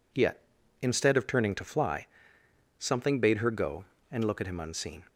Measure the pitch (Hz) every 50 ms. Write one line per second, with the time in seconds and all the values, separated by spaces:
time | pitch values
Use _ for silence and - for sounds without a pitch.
0 | _ _ _ 131 113 82 - - _ _ _ _ _ _ _ _ - 123 117 -
1 | - 139 135 131 113 - - 127 113 104 95 - 98 - - 160 139 92 73 73
2 | - _ _ - - - _ _ _ _ _ _ _ _ _ _ - - 135 123
3 | - 143 143 127 107 107 110 107 117 117 113 101 90 71 76 85 98 _ _ _
4 | _ _ - 117 113 107 104 - 104 92 90 87 80 80 80 - - 82 76 80
5 | - - _